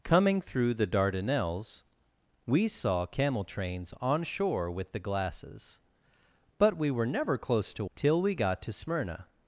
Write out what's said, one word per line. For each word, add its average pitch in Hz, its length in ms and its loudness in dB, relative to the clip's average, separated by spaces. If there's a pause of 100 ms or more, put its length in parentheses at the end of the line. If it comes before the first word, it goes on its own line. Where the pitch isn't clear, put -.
Coming 196 380 4
through 120 320 2
the 110 140 2
Dardanelles, 98 960 0 (640)
we 175 200 2
saw 92 380 0
camel 131 380 -2
trains 90 580 -6
on 143 220 0
shore 143 460 0
with 92 220 -6
the 110 80 -6
glasses, 98 800 -6 (800)
but 202 180 6
we 151 160 0
were 117 140 0
never 180 320 -2
close 113 380 0
to 107 100 -4 (100)
till 160 260 4
we 202 120 0
got 101 300 0
to 110 100 -6
Smyrna. 123 560 -4 (180)